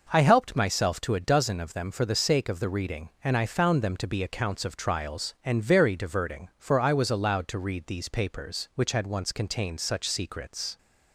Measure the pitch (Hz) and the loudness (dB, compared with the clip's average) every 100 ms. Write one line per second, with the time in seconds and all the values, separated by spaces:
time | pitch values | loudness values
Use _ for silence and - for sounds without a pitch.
0 | - 160 147 247 - 131 98 - 95 - | 2 4 8 8 6 0 2 4 2 2
1 | - 98 87 147 123 90 82 - 90 - | -2 0 4 4 4 -4 -4 -6 -6 -2
2 | 113 107 - 147 - 90 98 101 92 78 | -2 0 2 2 2 -4 -2 -2 -4 -6
3 | 80 _ 135 123 113 - 175 160 110 92 | -10 _ 0 0 0 2 4 4 2 -2
4 | 90 101 92 - 110 92 92 - - 82 | -4 -2 -4 -2 -4 -2 -6 -4 -2 -2
5 | 76 78 - - 131 117 110 190 143 92 | -4 -8 -8 -8 -2 -2 4 4 4 2
6 | 92 98 85 73 90 _ - 135 127 143 | -2 -2 -4 -8 -14 _ 0 2 2 2
7 | 123 107 104 98 85 98 95 90 - 90 | 0 0 0 0 -2 -6 -4 -6 -6 -8
8 | - - 95 - 71 - - - 127 123 | -4 -4 -4 -6 -10 -10 -8 -2 0 0
9 | 98 101 90 - 104 - 95 82 - 101 | -2 -4 -4 -4 -4 -2 -4 -4 -4 -4
10 | - - 87 - - - - - _ _ | -4 -4 -4 -8 -10 -8 -8 -10 _ _
11 | _ | _